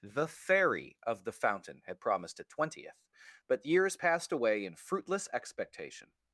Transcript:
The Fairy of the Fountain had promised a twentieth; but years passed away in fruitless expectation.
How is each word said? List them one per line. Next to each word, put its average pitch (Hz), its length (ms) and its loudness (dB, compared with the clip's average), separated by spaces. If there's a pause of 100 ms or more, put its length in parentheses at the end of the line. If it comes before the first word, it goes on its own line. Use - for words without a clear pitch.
The 120 240 -2
Fairy 156 760 2
of 113 220 -4
the 110 60 -4
Fountain 101 540 -2
had 92 160 -10
promised 95 380 -2
a 87 40 -14
twentieth; - 640 -8 (400)
but 131 160 0
years 180 340 2
passed 170 360 0
away 110 320 2
in 87 120 -10
fruitless - 580 -4
expectation. - 800 -8 (200)